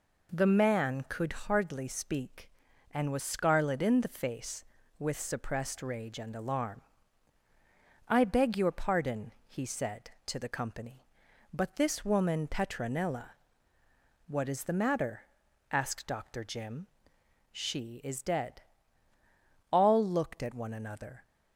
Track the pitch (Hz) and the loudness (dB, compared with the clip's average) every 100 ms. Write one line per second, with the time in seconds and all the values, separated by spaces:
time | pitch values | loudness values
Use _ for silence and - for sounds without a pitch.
0 | _ _ _ 165 196 196 214 208 135 135 | _ _ _ 2 6 6 6 4 2 -2
1 | - - 165 - - 208 175 135 131 - | -6 -2 -2 -2 0 0 0 -6 -6 -8
2 | - 151 127 - - _ _ _ _ 147 | -4 -4 -4 -12 -20 _ _ _ _ -2
3 | 147 139 - - 165 156 151 135 190 247 | 0 -2 -4 0 4 6 4 2 4 4
4 | 226 - 127 117 - - - - _ _ | 2 -2 -4 -4 -10 -12 -14 -20 _ _
5 | 151 143 - 139 - 135 135 - 131 117 | -4 -2 -4 -6 -2 -4 -4 -6 -6 -6
6 | 113 110 113 113 113 135 113 98 _ _ | -8 -10 -8 -6 -2 -2 -2 -8 _ _
7 | _ _ _ _ _ _ _ _ _ _ | _ _ _ _ _ _ _ _ _ _
8 | - 240 233 247 262 196 185 - - 185 | 2 4 6 4 2 4 0 2 0 2
9 | 135 110 110 - _ - 131 - 117 107 | 0 -4 -8 -16 _ -8 -8 -4 -4 -6
10 | - - - 123 120 - 120 110 117 135 | -16 -16 -10 -8 -6 -6 -6 -6 -14 -16
11 | _ _ _ _ _ 147 185 - 302 - | _ _ _ _ _ -2 -2 2 0 0
12 | 202 208 180 160 151 - 196 - 117 139 | 2 2 4 0 0 0 -2 -2 -2 0
13 | 180 123 - - _ _ _ _ _ _ | -2 -2 -8 -20 _ _ _ _ _ _
14 | _ _ - 143 135 139 - 180 233 277 | _ _ -4 -2 -2 -2 -2 0 2 2
15 | 127 120 - _ _ _ _ 143 135 - | -2 -4 -18 _ _ _ _ -2 -2 -8
16 | - 117 - 123 107 117 110 127 196 _ | -6 -8 -6 -10 -8 -8 -6 -10 -12 _
17 | _ _ _ _ _ - - 147 113 120 | _ _ _ _ _ -8 -6 -6 -8 -8
18 | 139 131 - 165 123 - _ _ _ _ | -8 -6 0 0 -2 -10 _ _ _ _
19 | _ _ _ _ _ _ _ 170 202 226 | _ _ _ _ _ _ _ 6 8 8
20 | 202 175 156 - 120 120 113 110 110 107 | 4 2 0 -4 -6 -4 -6 -6 -8 -8
21 | 107 123 _ _ _ | -12 -14 _ _ _